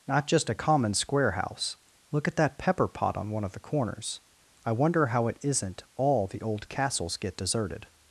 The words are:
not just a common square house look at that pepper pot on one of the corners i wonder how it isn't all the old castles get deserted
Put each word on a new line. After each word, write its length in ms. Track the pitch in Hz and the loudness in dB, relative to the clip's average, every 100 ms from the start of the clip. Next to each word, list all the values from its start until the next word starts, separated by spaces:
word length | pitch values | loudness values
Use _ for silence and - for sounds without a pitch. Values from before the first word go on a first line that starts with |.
| - | 2
not 200 | 135 143 | 0 4
just 220 | 160 - | 2 2
a 60 | |
common 380 | 110 - 151 110 | 0 2 4 4
square 380 | 101 - 139 123 | 0 0 2 2
house 460 | 87 - - - - _ _ _ | 0 -4 -4 -8 -8 _ _ _
look 160 | 151 170 | -2 0
at 80 | |
that 220 | - 147 - | 2 0 2
pepper 300 | - 185 117 | 0 2 0
pot 300 | - 98 98 | 0 -2 -2
on 140 | 101 | -4
one 120 | 107 | -4
of 100 | 98 | -4
the 60 | - | -8
corners 640 | - 151 107 - - - _ _ _ _ | -4 -2 -2 -4 -10 -10 _ _ _ _
i 60 | 117 | -2
wonder 360 | 113 156 165 135 | 2 4 4 4
how 200 | 120 117 | 2 2
it 100 | - | 0
isn't 420 | 143 131 98 - - | -2 -2 -2 -8 -12
all 320 | - 139 131 98 | -2 2 2 0
the 140 | 98 | -4
old 280 | 110 107 - | -4 -4 -6
castles 480 | - 135 - 85 - | -2 -2 -2 -4 -4
get 200 | 98 - | -6 -4
deserted 500 | 95 120 95 - - _ _ | -2 -2 -2 -6 -14 _ _